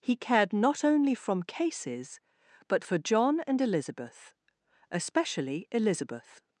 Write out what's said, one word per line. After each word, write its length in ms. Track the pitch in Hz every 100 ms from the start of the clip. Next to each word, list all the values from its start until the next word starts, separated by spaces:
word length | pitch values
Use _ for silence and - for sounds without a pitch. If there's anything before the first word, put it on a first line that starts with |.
He 140 | -
cared 360 | 240 - 233 202
not 320 | 208 247 294
only 300 | 302 302 277
from 300 | 247 - 190
"cases," 760 | 175 - 330 - - 123 131 - _ _ _ _ _
but 160 | 190
for 140 | - 175
John 440 | - 220 254 311
and 200 | - 262
Elizabeth, 720 | 254 170 135 127 120 - - _ _ _ _ _ _
especially 800 | 175 - 320 339 - 135 151 -
Elizabeth. 720 | 233 214 170 135 117 - - _ _